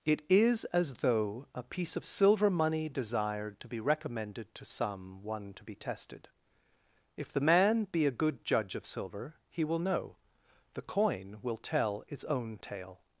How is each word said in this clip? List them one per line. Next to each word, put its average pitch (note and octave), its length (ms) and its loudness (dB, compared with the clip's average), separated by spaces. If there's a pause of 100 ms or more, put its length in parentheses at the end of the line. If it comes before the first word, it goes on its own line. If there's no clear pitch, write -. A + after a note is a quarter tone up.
It D3+ 260 2
is A3 360 6
as F3 300 0
though A2+ 580 2
a B2+ 80 -6
piece - 340 -4
of - 100 -4
silver G3+ 440 4
money D#3+ 400 2
desired G#2+ 680 -2
to - 80 -16
be A2+ 120 -4
recommended A2+ 760 -2
to - 100 -14
some F#2+ 560 -4
one G#2 320 -6
to - 100 -18
be G#2 120 -12
tested. - 540 -8 (880)
If - 140 -8
the C3+ 100 0
man F#3+ 500 4
be D#3 160 4
a C#3 40 4
good D3 320 -2
judge A2 300 0
of G#2+ 140 -6
silver, G#2 480 -6 (160)
he E3 120 -2
will D#3 140 0
know: D#3+ 380 -2 (580)
the C3+ 80 -6
coin G#2+ 600 -2
will A#2 140 -2
tell A2+ 500 -2
its - 160 -8
own A#2 340 -4
tale. F#2 440 -10 (180)